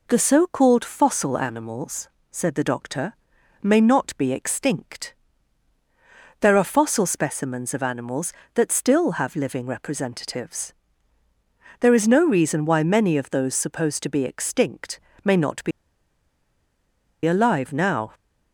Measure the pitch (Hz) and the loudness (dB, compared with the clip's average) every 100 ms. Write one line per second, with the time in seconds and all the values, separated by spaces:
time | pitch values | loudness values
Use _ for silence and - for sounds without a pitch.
0 | - 240 - 285 359 - 262 240 - - | 0 0 4 2 2 4 4 4 0 0
1 | 294 - 147 123 131 117 113 113 - - | 0 0 -4 -2 -4 -6 -10 -10 -10 -12
2 | - _ _ - 175 147 147 127 - 135 | -14 _ _ -4 -4 -2 -2 -4 -6 -8
3 | 160 _ _ _ _ _ 202 214 226 269 | -8 _ _ _ _ _ 2 4 6 4
4 | - - 131 131 - - - 165 - - | 0 -4 -2 -2 -6 -2 -2 -2 -8 -18
5 | - _ _ _ _ _ _ _ _ _ | -18 _ _ _ _ _ _ _ _ _
6 | _ - - _ 208 202 185 277 302 - | _ -20 -20 _ 4 4 2 2 2 0
7 | 180 - 147 - 135 123 123 131 131 120 | -2 -2 -4 -4 -6 -6 -6 -4 -4 -6
8 | 120 131 175 - _ - 233 - - 285 | -6 -6 -6 -12 _ -2 0 0 2 2
9 | 294 165 131 156 135 131 123 120 - 143 | 2 -2 -6 -6 -6 -6 -8 -10 -8 -6
10 | 131 120 - 127 113 - - _ _ _ | -8 -8 -10 -12 -10 -12 -12 _ _ _
11 | _ _ _ _ _ _ - - 240 240 | _ _ _ _ _ _ -20 0 4 4
12 | 214 262 349 196 156 160 151 160 156 214 | 6 4 4 2 2 0 2 2 4 2
13 | 202 151 131 139 131 - 156 - 160 - | 2 0 -2 -2 -2 -4 -6 -4 -4 -4
14 | 147 147 127 - - - 175 - - - | -4 -2 -4 -6 -6 -2 -2 -4 -16 -16
15 | _ _ 196 190 147 - - - _ _ | _ _ 0 2 2 -4 -8 -10 _ _
16 | _ _ _ _ _ _ _ _ _ _ | _ _ _ _ _ _ _ _ _ _
17 | _ _ 160 180 233 160 127 143 190 135 | _ _ -2 2 2 0 -2 -2 -2 -2
18 | 107 _ _ _ _ | -6 _ _ _ _